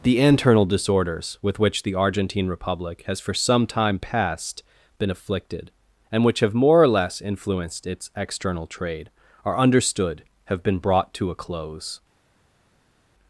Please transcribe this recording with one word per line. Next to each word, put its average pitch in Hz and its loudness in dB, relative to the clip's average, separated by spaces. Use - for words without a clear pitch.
The 123 4
internal 131 6
disorders 90 -2
with 98 -2
which 104 0
the 104 -4
Argentine 95 0
Republic 87 -6
has 95 -6
for - -6
some 120 2
time 104 -2
past - -6
been 98 -2
afflicted, 90 -8
and 113 0
which 117 2
have 104 2
more 147 6
or 151 8
less 95 0
influenced 95 -6
its 92 -8
external 90 -6
trade, 82 -8
are 98 -2
understood 113 2
have 92 -4
been 95 0
brought 92 0
to 95 -4
a 80 -8
close. 80 -10